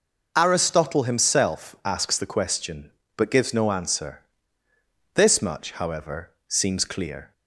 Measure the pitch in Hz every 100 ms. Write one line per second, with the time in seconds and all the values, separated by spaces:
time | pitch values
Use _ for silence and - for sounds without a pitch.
0 | _ _ _ - 175 180 - 180 160 156
1 | 123 120 - 151 101 78 - - 98 90
2 | - - 98 - 90 - - 76 73 _
3 | _ - 143 131 117 113 107 95 85 -
4 | 76 - _ _ _ _ _ _ _ _
5 | _ - 214 - 98 76 - - 87 80
6 | 76 76 85 _ _ - 98 95 - -
7 | 82 71 - _